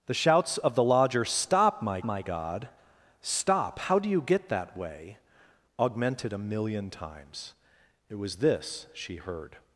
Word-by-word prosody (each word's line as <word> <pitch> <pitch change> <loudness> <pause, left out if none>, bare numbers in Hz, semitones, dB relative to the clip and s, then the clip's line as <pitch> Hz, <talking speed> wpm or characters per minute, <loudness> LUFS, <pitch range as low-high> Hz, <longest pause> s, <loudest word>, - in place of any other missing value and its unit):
The 125 - -2
shouts 165 +3 +4
of - - 0
the 125 - +5
lodger, 125 -1 +4
"Stop 190 +10 +3
my 100 -4 -3
my 100 -4 -4
God, 85 -2 -7 0.5
stop! 190 0 0
How 185 +1 +3
do 210 - -5
you 185 -4 +1
get 185 +3 +1
that 90 -4 -4
way?" - - -11 0.6
augmented 125 0 -1
a 100 - -6
million 105 -1 -5
times. 75 -4 -13 0.5
It - - -12
was 100 -3 -6
this - - -1
she 90 - -9
heard. 90 -2 -11
115 Hz, 155 wpm, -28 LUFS, -, 0.6 s, the